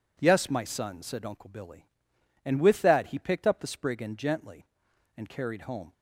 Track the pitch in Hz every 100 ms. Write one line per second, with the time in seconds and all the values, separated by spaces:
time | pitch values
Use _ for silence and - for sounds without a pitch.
0 | _ _ 151 185 - 135 104 - 107 87
1 | - 117 107 101 101 104 90 80 _ _
2 | _ _ _ _ 135 135 180 214 185 147
3 | - - - 185 220 196 - - 139 117
4 | 110 107 139 160 101 87 _ _ _ _
5 | _ - 107 - 123 110 - 117 78 _